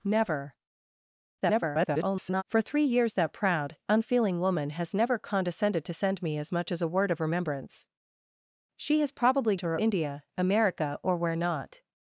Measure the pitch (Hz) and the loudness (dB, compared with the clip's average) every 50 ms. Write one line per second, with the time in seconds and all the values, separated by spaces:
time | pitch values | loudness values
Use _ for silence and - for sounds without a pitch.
0 | - 196 208 220 220 - 160 139 139 143 _ _ _ _ _ _ _ _ _ _ | 0 2 2 2 2 2 0 -4 -4 -10 _ _ _ _ _ _ _ _ _ _
1 | _ _ _ _ _ _ _ _ - 175 156 - 175 151 147 156 170 - 190 156 | _ _ _ _ _ _ _ _ 0 2 2 2 0 0 0 0 0 2 0 0
2 | 180 190 196 185 - - 185 190 - _ - 226 220 - - 294 302 269 233 247 | 0 0 -2 -2 -4 -2 -2 -2 -2 _ 0 0 0 2 0 2 2 4 4 2
3 | 240 226 - 196 170 - - - - 190 175 156 147 139 151 _ _ - 208 226 | 2 2 2 0 -2 -2 -2 -2 0 0 2 0 -2 -4 -8 _ _ 2 2 2
4 | 220 - 247 247 233 196 180 170 180 190 180 160 147 143 147 165 170 - - 196 | 2 2 2 2 2 2 2 2 0 2 0 0 -2 -2 -2 -4 -4 -2 0 0
5 | 226 240 254 208 - - 214 196 180 175 170 - 214 208 196 165 - - 165 - | 2 0 0 -4 -2 -2 -2 0 0 -2 -2 0 0 0 0 0 -2 -4 -4 -2
6 | 208 190 196 - 180 160 151 151 147 - 180 170 175 - 180 165 170 160 170 190 | 0 -2 0 -2 -2 -4 -2 -4 -4 -2 -2 -2 -2 -2 -2 -2 -2 0 0 0
7 | 202 185 170 - 165 156 165 180 170 156 143 139 127 - - - - _ _ _ | 2 2 0 0 0 -2 0 -2 -2 -2 -4 -6 -8 -12 -16 -18 -20 _ _ _
8 | _ _ _ _ _ _ _ _ _ _ _ _ _ _ _ - - - 294 302 | _ _ _ _ _ _ _ _ _ _ _ _ _ _ _ -10 -2 0 2 2
9 | 302 277 _ - 240 247 254 277 233 226 202 175 180 170 165 160 208 226 202 175 | 2 0 _ 2 2 2 2 2 0 0 -2 0 -2 -2 0 0 0 2 2 0
10 | 156 143 143 143 _ _ _ - 180 180 196 220 226 190 - - 160 143 147 - | -2 -2 -4 -8 _ _ _ -2 0 2 2 2 2 0 0 0 -2 -2 -2 -4
11 | - 180 180 170 170 165 165 165 170 175 165 143 - - - - _ _ _ _ | -2 -2 -2 0 0 -2 0 0 -2 -2 -2 -4 -6 -10 -14 -20 _ _ _ _
12 | _ | _